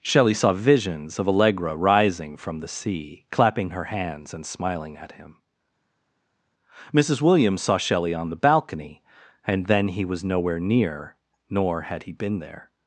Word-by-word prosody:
Shelley 130 -8 +5
saw 105 - +3
visions 95 - +1
of 100 - -2
Allegra 95 -5 +2
rising 90 -4 +2
from 80 0 -9
the - - -10
sea, 80 -7 -8
clapping 95 - +2
her 90 0 -7
hands 80 -9 -7
and 80 - -11
smiling 80 -2 -6
at - - -16
him. - - -22 1.5
Missus 145 -1 +2
Williams 150 - +4
saw - - +2
Shelley 85 -1 0
on 85 0 -5
the 85 - -7
balcony, 80 - +1 0.5
and 95 -3 -1
then 100 -2 +3
he 95 +2 -4
was 90 0 -6
nowhere 90 -3 -1
near, 85 -7 -1 0.3
nor 90 -4 -1
had - - -9
he - - -13
been 105 0 -5
there. 75 - -16
90 Hz, 160 wpm, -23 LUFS, 80-105 Hz, 1.5 s, Shelley